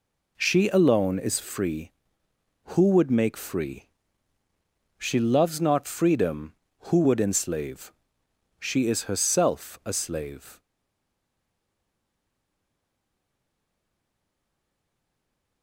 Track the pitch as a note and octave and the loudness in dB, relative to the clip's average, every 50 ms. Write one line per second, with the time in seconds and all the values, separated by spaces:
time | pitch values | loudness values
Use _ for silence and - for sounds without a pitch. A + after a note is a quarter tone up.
0 | _ _ _ _ _ _ _ _ - - - F3+ G3+ - - F#3+ F3 C#3 A#2 G#2 | _ _ _ _ _ _ _ _ -4 0 2 2 2 4 2 4 6 6 4 4
1 | G2 F#2+ F#2 F#2+ - G#2+ - - - - - - G2 E2+ D#2 D#2 D#2+ - _ _ | 2 0 -2 -2 -4 -4 -6 -6 -8 -10 -6 -4 -4 -4 -4 -6 -10 -14 _ _
2 | _ _ _ _ _ _ _ _ _ _ _ _ _ - - E3+ F#3 G3 F#3+ F#3 | _ _ _ _ _ _ _ _ _ _ _ _ _ -4 0 2 4 4 6 4
3 | D#3 C3+ B2 A2+ A2+ A2 - - - - - F2+ D#2 C#2 C2+ C2 _ _ _ _ | 4 4 2 2 2 0 -2 -8 -14 -8 -6 -6 -6 -6 -10 -14 _ _ _ _
4 | _ _ _ _ _ _ _ _ _ _ _ _ _ _ _ _ _ _ _ _ | _ _ _ _ _ _ _ _ _ _ _ _ _ _ _ _ _ _ _ _
5 | - - - B2 A#2 A#2 A#2+ C#3 E3+ E3+ D#3+ D3+ E3 D3+ D3 C#3+ - - - - | -8 -2 0 0 2 4 4 4 2 2 0 -2 0 2 2 0 -2 -6 -4 0
6 | E3 E3+ D#3+ B2 F#2+ E2+ D2+ D2+ D2+ D#2+ _ _ _ _ _ _ - - E3 F3 | 2 2 4 2 2 0 -2 -6 -10 -14 _ _ _ _ _ _ -4 0 2 4
7 | D#3+ C3+ B2 A2 G#2+ G2 G2 - - F#2 E2+ D#2 D2 C2+ C2 - - - _ _ | 4 4 4 2 0 0 0 -2 -4 -4 -4 -4 -6 -8 -10 -14 -18 -20 _ _
8 | _ _ _ _ _ _ _ _ _ _ _ _ - - - C3+ B2+ A2+ A2+ - | _ _ _ _ _ _ _ _ _ _ _ _ -12 -4 -2 0 0 0 0 -2
9 | - - G2+ F#2 - - - F3+ F3 C3 D2+ - - - - - _ A2 G2 - | -2 -4 -4 -2 -2 0 2 2 2 2 0 -2 -10 -20 -20 -14 _ -6 -6 -6
10 | - - E2+ D#2 D2 C#2+ C#2+ C#2 - - - _ _ _ _ _ _ _ _ _ | -6 -6 -6 -8 -8 -8 -12 -16 -20 -20 -20 _ _ _ _ _ _ _ _ _
11 | _ _ _ _ _ _ _ _ _ _ _ _ _ _ _ _ _ _ _ _ | _ _ _ _ _ _ _ _ _ _ _ _ _ _ _ _ _ _ _ _
12 | _ _ _ _ _ _ _ _ _ _ _ _ _ _ _ _ _ _ _ _ | _ _ _ _ _ _ _ _ _ _ _ _ _ _ _ _ _ _ _ _
13 | _ _ _ _ _ _ _ _ _ _ _ _ _ _ _ _ _ _ _ _ | _ _ _ _ _ _ _ _ _ _ _ _ _ _ _ _ _ _ _ _
14 | _ _ _ _ _ _ _ _ _ _ _ _ _ _ _ _ _ _ _ _ | _ _ _ _ _ _ _ _ _ _ _ _ _ _ _ _ _ _ _ _
15 | _ _ _ _ _ _ _ _ _ _ _ _ | _ _ _ _ _ _ _ _ _ _ _ _